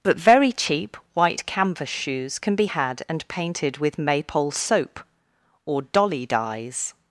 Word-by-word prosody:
But - - +3
very 250 +4 +8
cheap 165 - -2 0.2
white 170 0 +2
canvas 185 -8 -1
shoes 135 -1 -4
can 205 -2 0
be 210 +1 +3
had 135 -10 -2
and 160 -1 -5
painted 170 -6 -4
with 150 0 -1
Maypole 145 -1 0
soap 140 - 0 0.7
or 145 -2 -2
Dolly 145 -2 +1
dyes. 115 +2 -3
150 Hz, 145 wpm, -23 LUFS, 135-180 Hz, 0.7 s, very